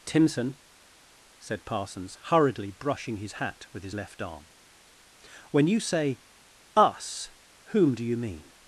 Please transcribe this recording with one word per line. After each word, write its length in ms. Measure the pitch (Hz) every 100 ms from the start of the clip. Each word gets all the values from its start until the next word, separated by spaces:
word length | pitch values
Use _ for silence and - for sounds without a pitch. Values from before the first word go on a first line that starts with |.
Timson," 520 | - 156 156 131 123 143 - - - - _ - - -
said 260 | - 110
Parsons, 540 | - 110 98 98 92 -
hurriedly 480 | - 165 139 117 101
brushing 460 | 98 143 131 - 107
his 160 | 104
hat 340 | - 120 - -
with 120 | 104
his 120 | 95
left 300 | 104 95 -
arm," 240 | 98 78 78 - _ - - - - - - - -
when 160 | 147 151
you 140 | 220
say' 400 | - 170 147 127 _ _ _ _ _ -
us,' 560 | 180 - - - - - _ _
whom 320 | - 220 156 117
do 80 |
you 120 | 117 120
mean 360 | 117 80 - -